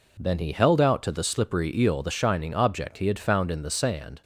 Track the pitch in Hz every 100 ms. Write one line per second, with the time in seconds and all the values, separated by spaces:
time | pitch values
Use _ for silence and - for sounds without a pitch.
0 | _ - 87 87 82 - 127 165 143 123
1 | - 80 - - 110 90 82 - 120 73
2 | 73 - 117 90 78 80 120 92 73 -
3 | 95 104 - 101 90 80 76 - 131 85
4 | - -